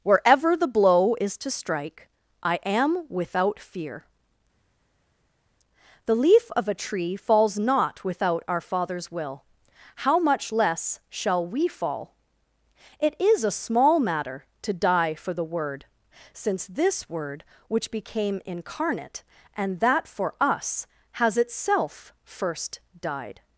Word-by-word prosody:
Wherever 265 - +6
the 345 - +2
blow 200 -2 +6
is 200 -1 -2
to 275 - -6
strike, 160 - -5 0.3
I 170 -1 +1
am 280 - +1
without 185 - -1
fear. 165 -6 -10 2.0
The 225 - +3
leaf 410 - +6
of 210 - 0
a 205 - 0
tree 185 -1 -4
falls 215 0 +3
not 250 0 +1
without 180 -2 -1
our 175 -1 -1
Father's 180 -1 -4
will. 150 -5 -7 0.5
How 335 - +3
much 280 -8 +1
less 215 -7 +1
shall 180 -4 -1
we 280 - 0
fall. - - -6 0.9
It 300 0 +2
is 420 +3 +4
a 210 - +2
small 265 - +4
matter 150 - -2 0.2
to 205 -2 -3
die 175 -3 +2
for 180 +4 -6
the 170 -1 -4
Word, 150 -4 -6 0.5
since 195 -5 -3
this 365 - -1
Word 150 -2 -7 0.3
which 225 +1 -1
became 210 -2 -4
incarnate 190 - -5 0.3
and 195 -3 -3
that 255 +7 +3
for - - -5
us - - 0 0.3
has 235 -1 +1
itself 245 +12 -1
first - - -6 0.2
died. 140 -7 -7
200 Hz, 130 wpm, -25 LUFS, 175-245 Hz, 2.0 s, Wherever